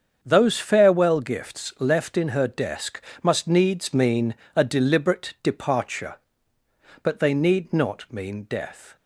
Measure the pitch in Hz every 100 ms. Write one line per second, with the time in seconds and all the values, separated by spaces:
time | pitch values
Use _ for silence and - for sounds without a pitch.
0 | _ _ 127 170 240 - - 214 202 175
1 | 175 160 123 101 - - - - 131 160
2 | - - 160 139 127 - 107 73 - -
3 | - - 175 156 - 175 185 185 - 131
4 | 127 117 117 - - - 131 143 131 160
5 | 143 165 - - - 135 - 127 - -
6 | 76 - _ _ _ _ _ _ _ -
7 | - - 151 143 170 185 170 165 117 101
8 | - 107 95 104 104 107 - - - -